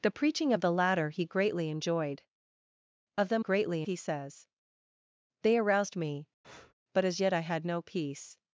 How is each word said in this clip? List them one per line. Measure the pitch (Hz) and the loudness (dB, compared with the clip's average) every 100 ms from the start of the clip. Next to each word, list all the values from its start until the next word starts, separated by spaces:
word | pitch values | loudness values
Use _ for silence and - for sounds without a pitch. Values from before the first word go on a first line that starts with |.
The | 208 | 0
preaching | - 302 302 302 | 2 0 2 0
of | 214 | 2
the | 175 | 2
latter | 175 180 185 151 | 2 2 2 0
he | 156 | -2
greatly | 170 190 196 175 160 | -2 0 0 0 -2
enjoyed. | 156 170 165 147 139 _ _ _ _ _ _ _ _ _ - | -2 0 0 -2 -6 _ _ _ _ _ _ _ _ _ -2
Of | 196 | 0
them | 226 | 0
greatly | 220 196 214 165 | 2 0 0 -2
he | 156 180 | -2 -4
says: | - 147 139 - - _ _ _ _ _ _ _ _ _ | -4 -6 -8 -16 -20 _ _ _ _ _ _ _ _ _
"They | 220 233 | 2 4
aroused | 208 196 202 180 | 4 2 2 -2
me, | 156 147 151 _ - - - _ _ | -4 -4 -10 _ -20 -20 -20 _ _
but | 190 | 0
as | 185 175 | 0 0
yet | 190 | 0
I | 175 | 0
had | 165 165 | -2 -2
no | 165 170 | -2 -4
peace. | - 185 147 143 - - _ _ | -4 -4 -4 -6 -14 -20 _ _